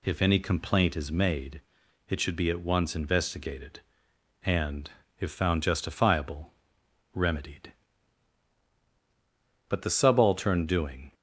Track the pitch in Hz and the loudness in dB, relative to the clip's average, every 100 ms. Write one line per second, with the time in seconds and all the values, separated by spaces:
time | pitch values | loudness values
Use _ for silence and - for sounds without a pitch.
0 | - 90 95 98 - 87 - 98 87 82 | -4 0 2 2 2 -4 2 2 2 0
1 | 71 82 95 76 69 80 _ _ _ _ | -4 0 0 -2 -8 -14 _ _ _ _
2 | _ 95 - 85 85 85 85 90 85 85 | _ -4 -2 -2 -2 -2 0 0 0 -4
3 | 76 90 - - 76 69 67 - _ _ | 0 0 0 -8 -10 -10 -14 -18 _ _
4 | _ _ _ _ - 87 76 73 73 - | _ _ _ _ 0 0 0 -6 -10 -18
5 | _ _ 85 - 90 82 90 82 - - | _ _ -8 0 0 2 2 0 -4 0
6 | 110 80 71 73 76 _ _ _ _ _ | 2 2 -2 -10 -14 _ _ _ _ _
7 | _ 92 87 76 73 73 - _ _ _ | _ -2 0 0 -8 -18 -20 _ _ _
8 | _ _ _ _ _ _ _ _ _ _ | _ _ _ _ _ _ _ _ _ _
9 | _ _ _ _ _ _ _ 95 - - | _ _ _ _ _ _ _ -4 -2 2
10 | 135 123 110 90 104 87 80 90 73 67 | 4 6 6 4 2 0 2 0 -2 -8
11 | 69 _ | -18 _